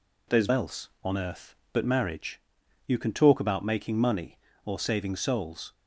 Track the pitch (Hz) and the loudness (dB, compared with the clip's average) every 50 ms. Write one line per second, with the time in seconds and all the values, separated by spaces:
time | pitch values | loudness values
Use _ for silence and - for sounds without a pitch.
0 | _ _ _ _ _ _ 113 117 104 110 127 131 92 78 - - - - _ _ | _ _ _ _ _ _ 2 4 4 4 2 0 0 -4 -8 -14 -14 -16 _ _
1 | - 95 98 98 92 90 85 - - - - _ _ _ _ 120 - 120 127 131 | -4 -4 -2 -2 -2 -4 -6 -10 -16 -20 -20 _ _ _ _ -2 0 0 0 0
2 | 113 87 80 78 - - - _ _ _ _ _ _ _ _ _ _ - 127 113 | 0 -2 -4 -6 -10 -12 -12 _ _ _ _ _ _ _ _ _ _ -2 -2 0
3 | - 120 98 - 151 147 135 - 104 104 98 95 98 107 110 107 - - 110 110 | 0 -4 2 6 8 8 8 6 2 -2 -2 -2 -2 -2 -2 -2 -2 -2 0 2
4 | 120 123 110 90 82 - - _ _ _ _ _ _ 107 98 90 - - 113 104 | 2 2 0 -2 -4 -8 -16 _ _ _ _ _ _ -6 -6 -4 -2 -2 -2 -2
5 | 92 98 95 - - - 127 110 87 80 78 - - - _ _ _ | -2 -4 -4 -4 -2 -2 -2 -2 -4 -6 -10 -12 -14 -16 _ _ _